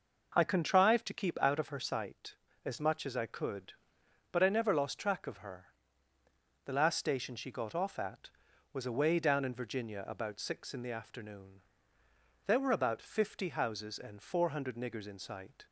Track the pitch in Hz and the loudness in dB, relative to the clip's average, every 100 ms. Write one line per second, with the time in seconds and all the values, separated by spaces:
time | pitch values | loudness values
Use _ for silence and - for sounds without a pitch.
0 | _ _ _ - 165 180 156 185 196 233 | _ _ _ 2 4 2 6 6 8 6
1 | - - 185 - 139 143 143 143 - 120 | 0 -4 -4 2 2 2 -2 -6 -4 -4
2 | 104 - - - _ _ 143 123 151 156 | -4 -10 -18 -18 _ _ -8 0 0 0
3 | 143 120 113 - 143 101 92 - _ _ | -4 -4 -4 -4 -4 -4 -10 -20 _ _
4 | _ _ _ 175 190 214 220 156 139 - | _ _ _ 4 4 4 2 2 0 -2
5 | 202 185 - 107 104 92 - _ _ _ | -2 -2 -4 -8 -10 -12 -16 _ _ _
6 | _ _ _ _ _ _ - 135 156 - | _ _ _ _ _ _ -4 2 4 2
7 | - 135 - 120 131 120 110 165 196 - | 0 0 -2 -8 -6 -4 -4 -2 -4 -2
8 | 98 117 - _ _ _ _ 135 123 117 | -6 -6 -18 _ _ _ _ -6 -2 2
9 | 151 170 151 139 135 120 120 135 113 101 | 4 4 4 4 2 -4 -4 -4 -4 -6
10 | - 110 110 104 - 165 - 127 123 113 | -6 -4 -4 -4 -6 -6 -6 -8 -6 -6
11 | - - 107 101 95 98 _ _ _ _ | -8 -12 -10 -12 -14 -20 _ _ _ _
12 | _ _ _ _ - 240 269 196 127 113 | _ _ _ _ 0 2 4 2 2 0
13 | - - 214 - 180 135 120 104 107 - | -4 -2 -2 -2 -4 0 -2 -2 -8 -10
14 | 123 104 - 175 170 147 131 113 120 110 | -12 -14 -4 0 2 0 -4 -4 -6 -6
15 | 101 98 - 98 95 - - | -8 -10 -10 -10 -12 -18 -20